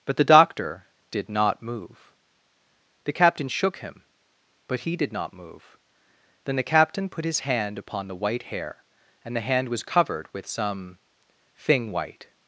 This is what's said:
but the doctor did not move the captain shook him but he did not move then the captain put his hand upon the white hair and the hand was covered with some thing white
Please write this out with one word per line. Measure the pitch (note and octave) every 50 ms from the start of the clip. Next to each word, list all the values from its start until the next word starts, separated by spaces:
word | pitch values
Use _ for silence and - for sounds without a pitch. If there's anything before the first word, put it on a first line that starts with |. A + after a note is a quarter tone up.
| _
but | - C3+
the | - C#3+
doctor | B2+ D#3 D#3 E3 - - - F#2+ D2+ E2 F#2 - _ _ _ _ _
did | - G#2+ F2+ -
not | G#2 G#2+ G#2+ G#2 - _
move | A2+ A2+ A#2+ A2 F2+ - - - - _ _ _ _ _ _ _ _ _ _ _ _ _ _ _ _ _ _ _ _
the | - C#3+
captain | - F3+ E3+ - - C#3+
shook | C3 - - - G3 -
him | - - E2+ D#2+ - _ _ _ _ _ _ _ _ _ _ _ _ _
but | - - E3
he | - E3 E3+
did | E3+ D#3 A2+
not | G#2+ F#2+ E2+ - -
move | F2+ F2 E2 E2 D#2+ - - - _ _ _ _ _ _ _ _ _ _ _ _ _ _
then | - C3+
the | C3+ B2
captain | - D#3 D#3 D#3 - - G3 G3 F3+
put | - - D3+
his | E3 D3+ -
hand | - C#3 B2+ A#2 G#2 G#2 G#2
upon | G#2 - - - G2+ G2
the | F#2+ F#2+
white | F2+ G2+ G#2 A#2 B2 -
hair | - A2 F#2 D#2+ D2+ - _ _ _ _ _ _ _ _ _ _
and | A#2 A#2+
the | A#2
hand | G#2 A#2+ C3 B2+ C3 A#2+
was | A#2+ A2 -
covered | - - F3 D#3+ - F2 D#2 D#2+ - -
with | G2 -
some | - - - A2 G#2 G2 G2 F#2 F2+ F2+ _ _ _ _ _ _ _ _ _ _ _ _
thing | _ - - D3 B2+ A#2 A2
white | F#2 F2 D2+ D2+ - _ - _ _ _ _